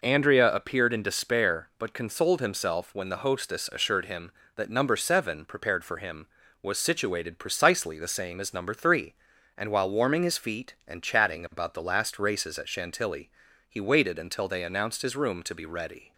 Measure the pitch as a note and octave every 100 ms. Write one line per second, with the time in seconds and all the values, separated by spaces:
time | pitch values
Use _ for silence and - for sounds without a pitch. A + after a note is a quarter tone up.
0 | A#2+ C#3+ C#3+ C3 A#2 G2+ - C3 A#2+ A#2
1 | G2+ - - A#2+ G#2 E2 - _ A2+ -
2 | A2+ - E3+ F3+ A#2 G2 F#2+ E2+ - G2+
3 | F#2+ F2+ C3+ C3+ - F2 - - - G2
4 | F2+ F2 E2+ _ _ - G#2 A#2 C#3 G#2+
5 | - F3+ G2 D#2 D#2 - A2 F#2 - E2+
6 | F#2 D#2 D2+ _ _ _ G2 G2+ - E3+
7 | G#2+ F2 E2+ E2 - - D#3 - E2+ D#2
8 | E2+ - F2+ F2+ G2 F#2 F2 A2 E3+ F3
9 | - _ _ _ _ - G#2 G#2 F#2+ G#2
10 | B2+ D#3 F3 - A#2 A2 - - - F2
11 | - A2+ G#2 D#2+ E2+ - E2+ - F2 F#2+
12 | A2 - G2+ G#2 - D#2 - - F2 -
13 | A2 D2 C#2+ _ _ _ _ A2 G2 D3+
14 | G2 E2 F2 - F#2+ F#2 E2+ F#2+ A2 -
15 | C3 C3 C3+ F2+ - E2 D#2+ E2+ D#2+ -
16 | _